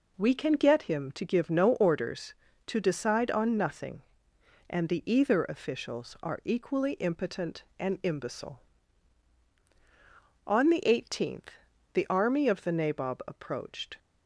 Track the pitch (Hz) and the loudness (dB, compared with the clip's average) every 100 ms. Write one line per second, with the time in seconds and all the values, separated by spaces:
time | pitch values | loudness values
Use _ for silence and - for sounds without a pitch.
0 | _ - 214 262 311 294 285 302 - 151 | _ 0 0 2 2 4 6 4 2 -4
1 | 139 - 185 180 160 165 196 254 196 147 | -4 -8 0 0 2 4 4 6 4 4
2 | 120 - - - _ _ - 226 190 175 | -2 -8 -14 -20 _ _ -4 0 0 0
3 | 226 220 240 214 220 220 165 - 135 - | 0 0 0 0 0 0 -2 -4 -12 -14
4 | _ _ _ _ _ _ _ 175 170 175 | _ _ _ _ _ _ _ -4 0 -2
5 | - 240 277 190 - 147 - 131 - 120 | 2 2 4 2 0 -6 -8 -8 -8 -10
6 | 123 - 160 - - 233 - 269 277 - | -12 -10 -8 -6 -4 -4 -2 -2 -2 -2
7 | 175 170 175 - 165 - _ - 190 185 | -4 -4 -6 -6 -8 -8 _ -8 -6 -2
8 | 185 147 123 - - 135 _ _ _ _ | -4 -4 -8 -10 -14 -16 _ _ _ _
9 | _ _ _ _ _ _ _ _ _ _ | _ _ _ _ _ _ _ _ _ _
10 | - - _ _ - 214 294 339 - 240 | -20 -20 _ _ 0 4 4 4 4 2
11 | - - 156 - - - _ _ _ - | 0 -4 -4 -4 -16 -20 _ _ _ -2
12 | - 185 226 277 277 190 180 165 156 147 | 0 2 2 2 2 0 -2 0 0 -2
13 | 131 127 - - - 135 - - - - | -4 -6 -10 -14 -8 -8 -8 -12 -14 -14
14 | _ _ | _ _